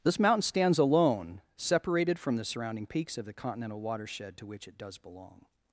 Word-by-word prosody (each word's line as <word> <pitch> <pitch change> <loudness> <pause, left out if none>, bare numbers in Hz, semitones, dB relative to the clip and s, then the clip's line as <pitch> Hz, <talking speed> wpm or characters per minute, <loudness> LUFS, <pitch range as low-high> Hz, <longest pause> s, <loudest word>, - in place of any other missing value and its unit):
This 170 +3 +2
mountain 215 +1 +5
stands 180 -3 +3
alone, 120 - +3 0.2
separated 175 0 +1
from 125 - -2
the 110 -1 -4
surrounding 110 -2 -6
peaks 160 +3 -5
of 115 - -8
the 105 - -13
continental 115 -4 -8
watershed 105 -4 -8
to 105 - -15
which 105 -1 -14
it - - -24
does 100 -2 -12
belong. 95 -1 -20
115 Hz, 190 wpm, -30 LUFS, 105-170 Hz, 0.2 s, mountain